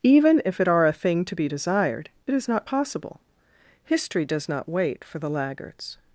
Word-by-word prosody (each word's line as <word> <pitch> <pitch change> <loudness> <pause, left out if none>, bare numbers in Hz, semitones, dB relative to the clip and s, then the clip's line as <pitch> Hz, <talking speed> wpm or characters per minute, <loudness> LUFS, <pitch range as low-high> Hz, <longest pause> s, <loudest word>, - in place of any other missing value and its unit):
Even 295 +4 +8
if 185 0 -2
it 185 - +3
are 170 -2 +6
a 155 - +3
thing 175 +1 0
to 200 +1 -8
be 160 -5 -1
desired, 155 +3 -1 0.2
it 270 - -1
is 260 -3 -1
not 225 -2 -1
possible. 275 +1 -4 0.6
History 310 - -1
does 155 +1 -4
not 145 -1 -5
wait 180 +2 -2
for 160 - -11
the 150 -1 -5
laggards. 135 -2 -7
180 Hz, 195 wpm, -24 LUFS, 155-250 Hz, 0.6 s, Even